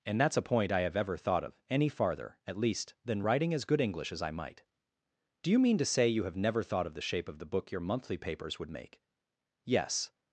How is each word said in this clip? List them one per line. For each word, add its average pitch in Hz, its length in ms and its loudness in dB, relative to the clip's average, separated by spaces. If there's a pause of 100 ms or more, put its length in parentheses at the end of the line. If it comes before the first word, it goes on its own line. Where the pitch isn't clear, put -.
"And 107 160 0
that's 143 180 4
a 120 40 4
point 104 300 2
I 95 100 4
have 87 140 0
ever 95 200 0
thought 87 280 2
of; - 260 -14
any 147 180 2
farther, 80 600 -2
at 92 100 -8
least, 113 380 -2 (100)
than 107 160 -2
writing 139 340 2
as 143 120 -2
good 147 160 2
English 92 320 -2
as 85 100 -4
I 78 80 -2
might." 78 320 -8 (800)
"Do 165 80 0
you 240 80 6
mean 240 180 4
to 147 80 2
say 123 220 4
you 113 160 2
have 90 140 -4
never 107 260 2
thought 90 240 -2
of 78 80 -10
the 73 60 -8
shape 87 260 -4
of 76 120 -12
the 85 60 -10
book 92 260 -4
your 92 100 -4
monthly 98 360 -4
papers 80 420 -8
would 80 100 -8
make?" - 320 -14 (640)
"Yes. - 460 -2 (220)